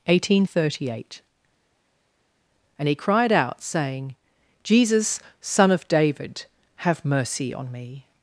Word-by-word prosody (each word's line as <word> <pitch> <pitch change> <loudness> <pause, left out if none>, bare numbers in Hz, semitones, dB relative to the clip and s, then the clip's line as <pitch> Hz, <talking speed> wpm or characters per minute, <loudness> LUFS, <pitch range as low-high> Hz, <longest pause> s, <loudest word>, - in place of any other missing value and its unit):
Eighteen 190 +3 +4
thirty 155 -5 -2
eight. 120 -4 -10 1.6
And 145 - -1
he 145 - +1
cried 220 +8 +1
out, 205 -6 +1
saying: 135 -5 -5 0.5
Jesus, 220 0 +3 0.2
Son 195 -2 +4
of 185 - 0
David, 155 -3 -1 0.3
have 170 -2 -2
mercy 135 -2 -2
on 130 -2 -10
me. 125 +2 -15
155 Hz, 115 wpm, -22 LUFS, 135-195 Hz, 1.6 s, Eighteen